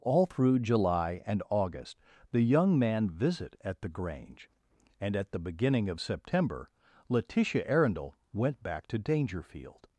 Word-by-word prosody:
All 180 Hz, +3 st, +5 dB
through 130 Hz, -7 st, +3 dB
July 90 Hz, -7 st, +1 dB
and 100 Hz, -1 st, -1 dB
August 100 Hz, -4 st, -2 dB, 0.3 s
the 120 Hz, -, +3 dB
young 155 Hz, +9 st, +5 dB
man 110 Hz, -4 st, +2 dB
visit 145 Hz, -, -2 dB
at -, -, -7 dB
the -, -, -7 dB
Grange, 85 Hz, -5 st, -10 dB, 0.5 s
and 100 Hz, +1 st, -3 dB
at 100 Hz, 0 st, -3 dB
the -, -, -5 dB
beginning 105 Hz, +6 st, 0 dB
of 85 Hz, -2 st, -6 dB
September -, -, -2 dB, 0.4 s
Letitia 165 Hz, -, +1 dB
Arundel 105 Hz, -, +2 dB, 0.2 s
went 125 Hz, +3 st, -1 dB
back -, -, -7 dB
to 115 Hz, -, -3 dB
Dangerfield. 135 Hz, -, -4 dB
110 Hz, 145 wpm, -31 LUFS, 90-135 Hz, 0.5 s, All